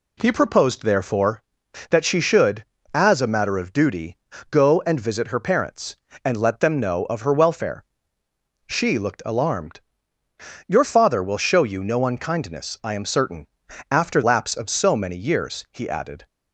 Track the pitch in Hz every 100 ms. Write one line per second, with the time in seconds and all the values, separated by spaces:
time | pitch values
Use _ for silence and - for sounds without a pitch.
0 | _ _ 226 233 277 202 135 - 110 98
1 | 95 104 98 113 _ _ _ - - 165
2 | 156 180 - 214 113 107 - _ _ 147
3 | 202 160 120 110 101 98 90 139 151 92
4 | 82 - _ - - 147 139 160 - 156
5 | 110 107 113 123 - 175 90 - - -
6 | _ - 131 113 113 113 160 151 101 87
7 | - 117 127 143 165 165 92 58 _ _
8 | _ _ _ _ _ _ - - 240 131
9 | 98 - 110 113 160 107 76 - _ _
10 | _ _ _ _ - - - 196 285 226
11 | 226 110 92 101 - 180 117 95 98 120
12 | 127 123 - 165 101 76 - - 110 104
13 | 101 143 131 85 71 _ _ - - 147
14 | 170 160 117 120 - - 110 - 196 131
15 | 92 90 113 143 67 - - - 117 78
16 | 69 73 - _ _